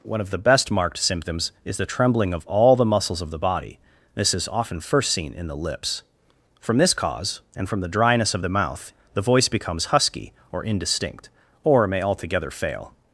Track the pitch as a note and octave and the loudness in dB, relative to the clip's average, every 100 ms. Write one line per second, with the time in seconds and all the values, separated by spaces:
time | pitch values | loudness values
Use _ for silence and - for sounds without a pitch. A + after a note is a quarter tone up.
0 | - A2 G2 F#2 A#2+ C3 - G2+ F2 - | -4 -4 -4 2 6 4 4 0 0 -2
1 | - F2 F2 E2 - _ - - F#2+ - | -2 -2 -4 -4 -6 _ -10 -6 -4 0
2 | B2+ A#2 F#2+ E2+ - G2 B2 B2+ A2+ G#2 | 2 2 0 -2 -2 6 6 8 6 2
3 | - E2+ D#2+ D#2+ F#2 F2 G#1 - _ _ | 0 -6 -6 -4 -2 -2 -6 -20 _ _
4 | _ - G2+ F2+ - A2 A#2 E2+ - C#3+ | _ -2 -2 -2 -4 -4 -4 -8 0 0
5 | - - D2+ D#2+ E2+ C#2+ E2 C#2 - - | 0 -4 -4 -8 -8 -6 -6 -6 -8 -8
6 | _ _ _ _ _ _ - A#2 F3+ - | _ _ _ _ _ _ 0 2 2 2
7 | E2+ A#1 G2 - _ - G2 G#2+ F2 G2 | -4 -4 -8 -10 _ -8 -6 -4 -2 2
8 | A#2 A#2+ A2 G2 F2+ G2 D#2+ D#2+ - _ | 4 4 0 -2 -2 0 -2 -6 -14 _
9 | _ - G#2+ B2+ - A2+ - E2 - D3 | _ -4 2 4 4 -2 -4 -6 2 2
10 | - - - _ _ F2+ A2 G2+ D#2+ - | 2 -4 -16 _ _ -8 -4 -2 -2 -4
11 | F2 - - _ _ _ D#3 C3 G2+ F#2+ | -4 -8 -20 _ _ _ 4 4 4 2
12 | G2 F#2+ E2+ F#2 C#2+ - E2 G#1 G1+ _ | 0 -2 -2 -2 -4 -6 -6 -6 -14 _
13 | _ | _